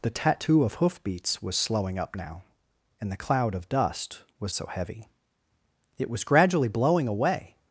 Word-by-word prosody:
The 115 - 0
tattoo 155 +4 +3
of - - -2
hoofbeats 100 - -1
was 95 0 -4
slowing 95 -2 0
up 90 - -6
now, 85 -1 -11 0.6
and 100 - -6
the 95 - -7
cloud 125 -2 0
of 90 -1 -8
dust - - -2 0.2
was - - -4
so - - -4
heavy. 110 -1 -8 0.9
It - - -3
was 120 -2 -4
gradually 160 -3 +6
blowing 135 +7 +2
away. 105 -2 -1
110 Hz, 165 wpm, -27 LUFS, 95-150 Hz, 0.9 s, gradually